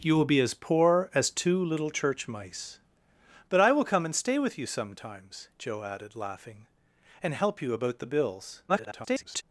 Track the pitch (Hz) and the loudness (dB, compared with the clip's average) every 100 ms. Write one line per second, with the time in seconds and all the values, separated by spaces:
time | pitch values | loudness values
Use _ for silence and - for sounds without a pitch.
0 | 160 156 143 143 120 - - 160 170 175 | 4 4 6 4 4 -2 0 4 6 4
1 | 185 143 - - 175 185 175 156 151 - | 2 0 0 0 0 0 0 -2 -4 -2
2 | 143 127 - 107 92 - - - _ _ | -2 -2 -8 -10 -12 -12 -14 -16 _ _
3 | _ _ _ - _ 185 208 294 269 190 | _ _ _ -20 _ 4 6 6 4 2
4 | 165 156 - 277 269 - 120 - 104 98 | 2 -2 0 0 -2 -4 -6 -4 -6 -10
5 | 113 98 95 - - _ - 107 101 98 | -14 -14 -16 -18 -20 _ -8 -6 -6 -10
6 | 104 113 101 95 - 107 110 _ _ _ | -12 -8 -8 -8 -14 -20 -20 _ _ _
7 | _ - 175 131 202 196 135 113 123 120 | _ -8 -6 0 0 0 -2 0 0 -2
8 | 127 147 123 95 - - - 202 - - | -2 0 0 -2 -14 -18 -2 -2 -2 -12
9 | 113 262 - - - | -6 -6 -4 -10 -10